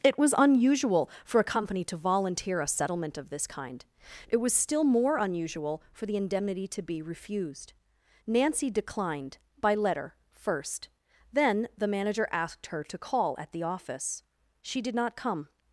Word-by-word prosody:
It 270 -1 +7
was 295 0 +6
unusual 265 - +6
for 235 - +4
a 215 - +4
company 205 -5 -1
to 175 +3 -5
volunteer 185 0 0
a 145 - -2
settlement 160 -1 -1
of 145 - -10
this 145 0 -2
kind; 130 -2 -11 0.4
it 230 - +4
was 245 +1 +1
still 305 +6 +4
more 265 +2 +5
unusual 165 -5 -3
for 220 - -8
the 210 -1 -1
indemnity 195 -1 -2
to 205 - -5
be 165 -3 -6
refused. 170 -1 -7 0.5
Nancy 265 +4 +2
declined, 175 -10 -4 0.2
by 210 -5 +4
letter, 210 -1 -1 0.2
first; - - -4 0.4
then 240 -6 +3
the 210 - 0
manager 205 +2 0
asked 165 -1 -3
her 155 -3 -6
to 170 +5 -10
call 260 +7 0
at 150 - -11
the 165 - -7
office. 175 +2 -4 0.4
She 260 - -3
did 250 0 -4
not 240 -1 -1
come. 180 - -4
200 Hz, 165 wpm, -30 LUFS, 165-235 Hz, 0.5 s, It